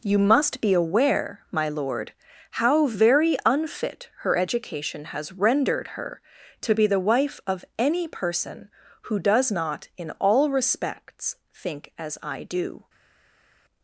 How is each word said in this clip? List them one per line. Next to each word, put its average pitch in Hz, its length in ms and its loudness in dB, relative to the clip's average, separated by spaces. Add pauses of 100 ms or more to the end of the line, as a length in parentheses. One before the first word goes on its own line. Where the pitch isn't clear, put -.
You 202 140 2
must 208 440 4
be 202 120 4
aware, 185 680 2 (100)
my 156 180 -2
Lord, 135 440 -4 (380)
how 285 360 2
very 254 580 4
unfit 285 640 -2 (120)
her 185 140 0
education 156 720 -4
has 151 260 -8
rendered 202 580 2
her - 320 -10 (400)
to 226 120 0
be 214 140 4
the 196 120 2
wife 240 460 0
of 190 180 -4 (140)
any 330 300 0
person 175 600 -6 (340)
who 208 160 -2
does 220 320 2
not 165 460 -4
in 165 140 -8
all 240 380 2
respects - 840 -4 (180)
think 147 460 -10
as 156 240 -8
I 147 200 -8
do. - 420 -6 (1000)